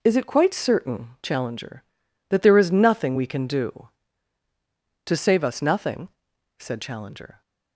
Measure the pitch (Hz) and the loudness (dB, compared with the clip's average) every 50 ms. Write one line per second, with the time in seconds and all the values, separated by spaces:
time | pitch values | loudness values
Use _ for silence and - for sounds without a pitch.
0 | _ 233 220 254 - - - 277 349 381 - - - 262 233 - - 135 120 95 | _ 2 2 2 -2 0 2 2 2 2 0 -2 -2 0 0 0 -2 -6 -8 -8
1 | 107 113 123 _ - - 156 131 127 117 120 110 - - - 131 _ _ _ _ | -10 -16 -20 _ -8 -6 -4 -4 -4 -6 -8 -12 -14 -16 -18 -20 _ _ _ _
2 | _ _ _ _ _ _ 196 196 - 214 202 208 196 170 180 190 220 226 220 - | _ _ _ _ _ _ -2 4 6 6 6 6 6 4 4 4 4 4 2 2
3 | - 135 131 131 131 - - 139 131 123 143 139 123 - - - - _ _ _ | -2 -4 -2 -4 -4 -4 -4 -6 -4 -2 -2 -4 -4 -4 -8 -12 -20 _ _ _
4 | _ _ _ _ _ _ _ _ _ _ _ _ _ _ _ _ _ _ _ _ | _ _ _ _ _ _ _ _ _ _ _ _ _ _ _ _ _ _ _ _
5 | _ - 175 156 - 208 190 185 151 123 - - 143 147 180 208 - 143 - - | _ -4 -4 0 2 2 2 2 0 -4 -4 -2 0 0 0 0 -2 -6 -8 -8
6 | 170 - _ _ _ _ _ _ _ _ _ _ - - 123 110 - - 120 110 | -14 -18 _ _ _ _ _ _ _ _ _ _ -10 -10 -10 -10 -8 -12 -10 -12
7 | 104 98 - - - - - _ _ _ _ _ _ _ _ | -12 -14 -14 -16 -18 -20 -20 _ _ _ _ _ _ _ _